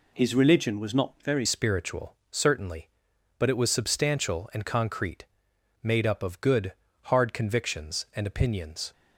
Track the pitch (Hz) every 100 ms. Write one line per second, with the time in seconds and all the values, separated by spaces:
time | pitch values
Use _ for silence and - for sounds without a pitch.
0 | _ - 120 120 139 170 123 104 107 127
1 | 131 _ - 143 110 - 113 95 - 80
2 | - _ _ - 147 143 95 82 - _
3 | _ _ _ _ 120 120 120 - 110 -
4 | 147 143 - 85 98 113 101 120 113 -
5 | 92 - - _ _ _ _ _ 110 113
6 | 110 101 95 85 135 127 95 - _ _
7 | - 127 120 - 110 117 - - 78 -
8 | - - 101 - 123 101 80 82 - _
9 | _